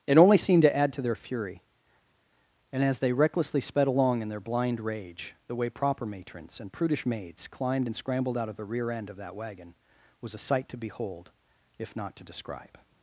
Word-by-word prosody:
It 140 - +6
only 190 +5 +12
seemed 175 -3 +6
to 150 - +7
add 145 -1 +3
to 140 - -5
their 120 -3 0
fury, 105 -5 -7 1.1
and 135 +1 0
as 135 -1 +2
they 130 -2 +2
recklessly 150 +1 +2
sped 140 +2 +1
along 130 -3 +3
in 110 - -6
their 105 0 -6
blind 120 +3 -1
rage, 105 -6 -7
the 120 - -6
way 120 0 -1
proper 140 -1 -1
matrons 100 -4 -12
and 95 - -12
prudish 160 -4 -1
maids 100 -9 -5
climbed 130 -1 -2
and 115 - -5
scrambled 130 -1 -2
out 115 -2 -3
of 105 - -9
the 105 - -9
rear 120 +3 -3
end 115 -3 -6
of 105 - -13
that 100 - -11
wagon 95 -6 -11 0.5
was 115 -2 -10
a 110 - -10
sight 130 +2 0
to 125 - -10
behold 110 -4 -8 0.5
if - - -10
not - - -7
to - - -17
describe. - - -12
120 Hz, 205 wpm, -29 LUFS, 110-135 Hz, 1.1 s, only